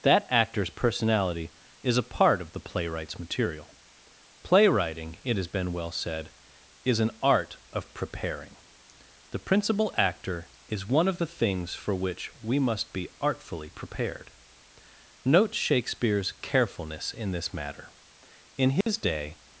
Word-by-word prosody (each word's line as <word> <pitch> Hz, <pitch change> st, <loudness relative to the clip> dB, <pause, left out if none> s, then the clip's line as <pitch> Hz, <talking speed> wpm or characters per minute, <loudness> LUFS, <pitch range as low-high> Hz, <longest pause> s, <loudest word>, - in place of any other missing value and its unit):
That -, -, +7 dB
actor's -, -, +3 dB
personality 100 Hz, -8 st, +1 dB, 0.3 s
is 125 Hz, -2 st, +3 dB
a 125 Hz, -, +4 dB
part -, -, +4 dB
of -, -, -11 dB
the -, -, -6 dB
playwright's 80 Hz, -4 st, -5 dB
material. -, -, -3 dB, 0.7 s
Playwriting, 85 Hz, -, +4 dB
it 120 Hz, -4 st, 0 dB
has 95 Hz, -3 st, -2 dB
been 90 Hz, -1 st, -2 dB
well 85 Hz, -1 st, -5 dB
said, 80 Hz, -2 st, -4 dB, 0.5 s
is 125 Hz, -3 st, +3 dB
an 110 Hz, +1 st, +2 dB
art -, -, +3 dB
of -, -, -6 dB
preparing. -, -, -6 dB, 0.7 s
The -, -, -5 dB
principal 210 Hz, +2 st, +2 dB
actor 90 Hz, -2 st, 0 dB, 0.2 s
is 100 Hz, -3 st, -5 dB
one 155 Hz, -, +4 dB
of 190 Hz, -2 st, 0 dB
the 170 Hz, -, 0 dB
things 95 Hz, -, -1 dB
for 105 Hz, -, -3 dB
which 95 Hz, -1 st, -3 dB
we 115 Hz, +5 st, 0 dB
must 120 Hz, -7 st, 0 dB
be 95 Hz, -1 st, -5 dB
artfully 75 Hz, -2 st, -3 dB
prepared. -, -, -6 dB, 0.9 s
Note 175 Hz, -, +6 dB
Shakespeare's 105 Hz, -5 st, +1 dB
carefulness 80 Hz, 0 st, -1 dB
in 105 Hz, -4 st, -4 dB
this 85 Hz, -2 st, -3 dB
matter. 70 Hz, -1 st, -8 dB, 0.7 s
In 130 Hz, 0 st, +4 dB
his 205 Hz, +9 st, +1 dB
day 75 Hz, -, -2 dB
100 Hz, 140 wpm, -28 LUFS, 85-130 Hz, 0.9 s, That